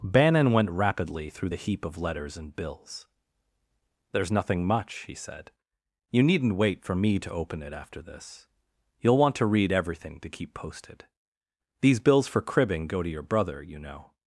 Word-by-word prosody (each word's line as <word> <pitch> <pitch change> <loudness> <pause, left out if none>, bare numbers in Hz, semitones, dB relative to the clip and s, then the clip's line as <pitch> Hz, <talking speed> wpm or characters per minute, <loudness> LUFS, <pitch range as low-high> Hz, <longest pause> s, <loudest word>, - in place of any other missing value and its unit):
Bannon 140 +6 +5
went 110 -3 +3
rapidly 85 -5 -2
through 95 +4 -7
the 85 - -6
heap 100 +1 -5
of 80 -1 -9
letters 80 -3 -6
and 75 -3 -15
bills. - - -11 1.0
"There's - - -2
nothing 100 -3 -1
much," 110 +3 -2
he - - -12
said. - - -14 0.6
"You 120 +1 +5
needn't 140 - +3
wait 100 -1 0
for 95 - -4
me 100 +2 +1
to - - -11
open 80 -2 -7
it 75 - -13
after 75 -2 -14
this. - - -17 0.5
You'll 120 +3 +5
want 145 -2 +5
to 120 - +1
read 105 -2 +2
everything 85 -3 -4
to - - -13
keep - - -13
posted. - - -15 0.7
These 135 -2 +5
bills 135 +3 +4
for - - 0
cribbing 80 0 0
go 90 +3 -4
to 85 - -6
your 75 -2 -9
brother, 90 -7 -2
you 75 +1 -16
know." 70 -1 -16
95 Hz, 180 wpm, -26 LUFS, 80-110 Hz, 1.0 s, Bannon